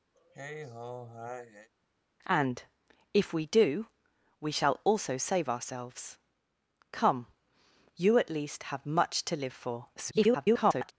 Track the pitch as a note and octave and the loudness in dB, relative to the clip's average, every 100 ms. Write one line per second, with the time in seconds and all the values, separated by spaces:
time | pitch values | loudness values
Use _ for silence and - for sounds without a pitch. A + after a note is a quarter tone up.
0 | _ _ _ - C#3+ D3+ D3 A#2 A#2+ B2 | _ _ _ -18 -14 -12 -14 -12 -12 -12
1 | A#2 A#2 A#2 B2 A#2 G#2 A2 _ _ _ | -14 -14 -12 -12 -14 -20 -20 _ _ _
2 | _ _ - F3 C3+ B2 - _ _ _ | _ _ -2 0 0 -4 -14 _ _ _
3 | _ G3+ F#3 E3 D#3 A3 F#3 D#3+ A3 _ | _ -2 0 -4 2 4 4 2 -8 _
4 | _ _ _ _ D3+ C#3+ D3 - F#3+ G#3+ | _ _ _ _ -6 2 2 4 2 0
5 | - B2+ - F#3+ C3+ B2 - B2+ B2 - | -2 -4 0 0 0 -4 -6 -10 -10 -14
6 | - - _ _ _ _ _ _ _ - | -18 -18 _ _ _ _ _ _ _ 2
7 | G#3+ B2+ B2 _ _ _ _ _ _ - | 4 4 -6 _ _ _ _ _ _ 0
8 | F#3 A#3+ - D#3 D3 - - C#3 D3 D#3+ | 4 4 2 -4 -6 -8 -8 -8 0 2
9 | - - - E3 C3 - B2+ A#2+ - - | 2 -2 -4 -4 -4 -6 -8 -8 -10 -14
10 | - - G#3+ C#3+ - - G#3 - - | -2 4 4 4 2 4 4 2 -4